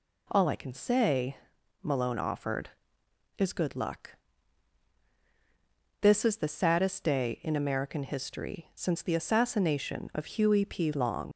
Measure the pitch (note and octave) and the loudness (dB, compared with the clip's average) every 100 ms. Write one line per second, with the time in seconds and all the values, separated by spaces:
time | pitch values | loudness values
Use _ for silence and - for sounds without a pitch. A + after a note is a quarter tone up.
0 | _ _ _ G3+ E3+ A2+ C3+ B2+ - B3+ | _ _ _ 2 2 0 -6 -10 -2 2
1 | G3+ C3 B2 - _ _ _ _ - C3+ | 4 2 -2 -8 _ _ _ _ -2 0
2 | B2 A#2 E2 G2 A2 A2 - _ _ _ | 0 0 -2 -4 -4 -6 -6 _ _ _
3 | _ _ _ - F#3+ - D3+ C3 G2 - | _ _ _ -4 -2 0 -4 -2 -6 -6
4 | - - _ _ _ _ _ _ _ _ | -16 -20 _ _ _ _ _ _ _ _
5 | _ _ _ _ _ _ _ _ _ _ | _ _ _ _ _ _ _ _ _ _
6 | G#3 G#3 A#3 - D3+ - F3 E3+ F#3 - | 4 6 2 0 -4 2 2 4 0 0
7 | D#3+ C3+ A#2+ - D#3 D3+ C#3+ C3+ C#3 D3 | 0 0 0 -4 -2 -2 0 -2 -2 -6
8 | C3+ C#3 - - - - - - - E3+ | -6 -6 -6 -8 -8 -8 -12 -6 -2 -2
9 | - E3 - A3 A#3+ G#3+ F3 D3 - - | 0 -2 0 0 2 2 2 0 -4 -8
10 | - - - - G#3+ G#3 G3+ - D#3+ D3 | -6 -8 -6 0 4 4 0 -2 -2 0
11 | A#2+ F#2 D2 | 0 -2 -6